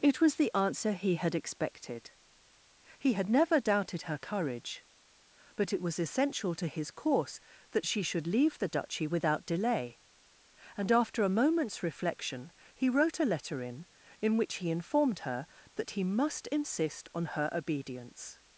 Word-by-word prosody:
It 280 -2 +5
was 320 -3 +6
the 305 - +3
answer 195 +2 +2
he 185 -1 +1
had 170 0 0
expected 165 - -5 0.9
he 270 -3 +3
had 195 -2 -1
never 315 +5 +6
doubted 205 -7 +1
her 155 -3 -4
courage 145 - -4 0.7
but 205 0 0
it 190 - 0
was 175 -1 -2
essential 200 - 0
to 165 +1 -3
his 155 -1 -5
course 300 -3 0 0.3
that 440 - +1
she 210 - +1
should 170 -2 -1
leave 270 - +3
the 195 - 0
duchy 155 0 -2
without 160 -2 +1
delay, 170 - -1 0.8
and 200 +3 +2
after 230 -2 +4
a 190 0 +2
moment's 290 - +2
reflection 165 -4 -4 0.2
he 260 - +2
wrote 300 +6 +3
a 295 -10 +3
letter 145 -3 -3
in 125 +8 -9 0.3
in 220 +1 +3
which 225 - +1
he 175 -3 -2
informed 215 - +1
her 130 +2 -5 0.3
that - - -4
he 195 -2 -2
must 250 +11 0
insist 290 - -2
on 170 -2 -4
her 150 0 0
obedience. 135 -7 -6
190 Hz, 160 wpm, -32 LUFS, 165-245 Hz, 0.9 s, was